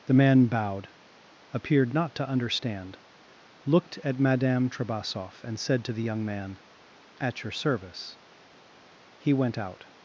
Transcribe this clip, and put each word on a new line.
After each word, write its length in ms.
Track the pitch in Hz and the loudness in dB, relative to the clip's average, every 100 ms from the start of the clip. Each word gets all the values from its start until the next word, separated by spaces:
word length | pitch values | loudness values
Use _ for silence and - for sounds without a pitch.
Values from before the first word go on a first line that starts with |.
The 80 | - | 6
man 340 | 131 135 131 120 | 6 8 8 6
bowed, 420 | 113 104 98 - - - - - - - | 2 -2 -6 -10 -20 -20 -20 -20 -20 -10
appeared 400 | 123 - 143 127 | -8 2 2 4
not 220 | 147 165 | 0 -4
to 120 | - 131 | -6 -2
understand, 720 | 131 120 - 123 101 95 - - - - - - - | -2 0 -2 -4 -6 -10 -16 -20 -20 -20 -20 -20 -10
looked 340 | 139 170 - - | 2 2 2 -8
at 160 | 147 127 | -6 2
Madame 500 | 135 131 131 127 127 | 2 4 2 2 0
Trebassof 720 | - 110 110 - 104 95 - | -2 -6 -6 -6 -8 -10 -12
and 160 | 120 110 | -10 -8
said 260 | - 131 | 0 0
to 80 | 113 | 0
the 100 | 113 | -4
young 220 | 113 110 | -4 -4
man: 340 | 107 101 95 95 - - - - - - | -4 -6 -8 -12 -18 -20 -20 -20 -20 -6
"At 220 | 127 - | -6 -6
your 100 | 110 | -10
service." 680 | - 156 117 92 - - - - - - - - - - - - - | -4 -2 -2 -6 -16 -18 -18 -20 -20 -20 -20 -20 -20 -20 -20 -20 -6
He 140 | 147 | -2
went 260 | 135 127 113 | 0 0 -2
out. 260 | 95 - - - | -10 -12 -20 -20